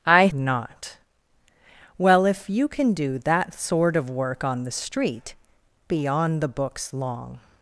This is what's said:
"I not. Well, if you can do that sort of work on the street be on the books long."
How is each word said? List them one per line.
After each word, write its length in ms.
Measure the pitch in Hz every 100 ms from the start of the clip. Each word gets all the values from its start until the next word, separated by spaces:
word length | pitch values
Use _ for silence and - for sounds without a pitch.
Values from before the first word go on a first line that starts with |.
"I 240 | - 175 196
not. 640 | 139 135 127 110 - - - _ _ _ _ _ _ _ - - -
Well, 280 | 185 185
if 240 | 190 190 -
you 180 | 202 294
can 260 | - 262
do 260 | 170 143 131
that 360 | 147 170 180
sort 420 | - - 165 170
of 140 | 165 127
work 340 | 127 131 127
on 200 | 135 123
the 80 | 123
street 640 | - - 269 240 113 - - _ _ _ _ _
be 180 | 170 143
on 320 | 143 165 160
the 80 | 147
books 460 | 120 135 - -
long." 480 | 135 127 120 123 123 _ _